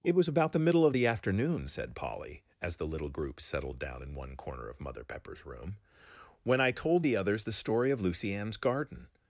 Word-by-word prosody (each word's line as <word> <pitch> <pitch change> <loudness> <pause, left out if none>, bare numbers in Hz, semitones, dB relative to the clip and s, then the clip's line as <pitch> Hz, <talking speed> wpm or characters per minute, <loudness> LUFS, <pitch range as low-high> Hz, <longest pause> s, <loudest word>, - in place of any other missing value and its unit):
"It 175 - +3
was 180 -2 +5
about 160 -1 +3
the 170 - +1
middle 165 +1 +5
of 150 -4 +5
the 125 -1 +3
afternoon," 115 - 0
said - - -5
Polly, - - -9 0.2
as 85 0 -5
the - - -4
little 80 -1 -6
group 70 - -7
settled 65 - -4
down 65 -1 -8
in 70 +3 -13
one 65 -1 -12
corner 60 -2 -11
of - - -16
Mother - - -11
Pepper's - - -13
room, 100 +4 -12 0.7
"when 130 +2 +4
I 130 - +6
told 165 +7 +2
the 145 -8 +2
others 100 +2 0
the 115 - -4
story 120 +6 +2
of 135 - -2
Lucy 95 +3 0
Ann's 105 +1 -4
Garden. 135 +6 -2
110 Hz, 220 wpm, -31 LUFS, 85-140 Hz, 0.7 s, I